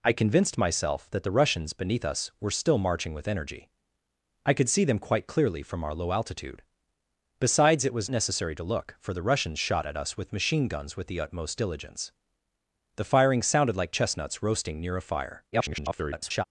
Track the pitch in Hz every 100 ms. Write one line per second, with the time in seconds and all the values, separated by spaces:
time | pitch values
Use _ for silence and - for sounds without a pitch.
0 | 120 117 110 151 202 - 92 - 76 71
1 | - 101 98 107 147 87 78 - 92 120
2 | 76 - - _ 104 - - 131 92 85
3 | 82 78 101 101 71 71 - _ _ _
4 | _ _ _ _ - 143 127 - 175 107
5 | - 98 - - 131 80 - 87 76 78
6 | 87 98 110 - 67 - _ _ _ _
7 | _ _ _ _ 127 - 151 160 123 117
8 | 104 123 - - 85 76 85 113 - -
9 | - 87 92 139 85 78 - 87 73 76
10 | 71 - 92 104 - 156 127 76 73 -
11 | 90 87 76 87 78 - 107 76 - -
12 | - _ _ _ _ _ _ _ _ -
13 | 107 135 135 127 - 151 139 95 87 -
14 | 117 - 73 - 104 110 - 78 87 92
15 | - 76 65 - _ - - 78 73 -
16 | 76 76 - - -